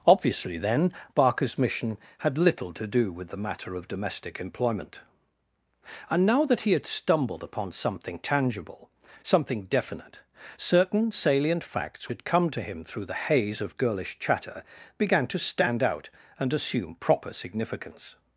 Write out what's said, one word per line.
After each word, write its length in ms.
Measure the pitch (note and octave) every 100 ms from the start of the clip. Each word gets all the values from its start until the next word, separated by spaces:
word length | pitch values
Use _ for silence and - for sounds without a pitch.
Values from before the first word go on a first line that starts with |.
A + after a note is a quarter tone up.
Obviously, 520 | - G3 C3 - - E2+
then, 360 | G2+ B2 F3+ - -
Barker's 440 | - B2+ - C3 -
mission 400 | B2 - A2+ G#2+ - _
had 180 | D#3 C3+
little 360 | F3 - F#2
to 140 | E2 A2
do 240 | B2 G#2+
with 180 | E2+ F2
the 140 | G2
matter 320 | G#2+ F2+ -
of 120 | F#2 F2
domestic 520 | G2 G2 - F2 -
employment. 640 | F#2 - B2 G#2 - - - _ _ _ _ _ _ _ - - -
And 160 | E3+
now 200 | F#3+ B3+
that 160 | D4+ B3
he 100 | A3
had 140 | E3
stumbled 580 | - - - D#3+ A#2+ E2+
upon 280 | - - F#2+
something 480 | - A#2+ F#2+ - F2
tangible 720 | - C#3+ B2+ G#2 E2+ - - _ - -
something 400 | - F3 C#3+ A2+
definite 560 | F#2+ C3 - - - - _ _ -
certain 560 | - - F3 F#3 G#3 A3+
salient 520 | - D#3 C#3 D3+ E3+
facts 460 | - - D2+ - -
had 160 | A2+
come 240 | - F3 F3
to 100 | B2+
him 240 | F#2 E2
through 200 | D#2+ A#2
the 80 | F#2+
haze 480 | - - D3 G#2 G#2+
of 160 | G2 -
girlish 420 | B2 G2 E2+ -
chatter 440 | - A2+ - - - - - _
began 280 | G#3 F3 C3
to 120 | F3
stand 440 | - - F3 A#2+
out 260 | A#2+ D#2 - _ - -
and 140 | C3+
assume 420 | D3+ - B2 E2
proper 380 | - - - -
significance. 800 | - F2+ G#2+ A2+ - - - - - _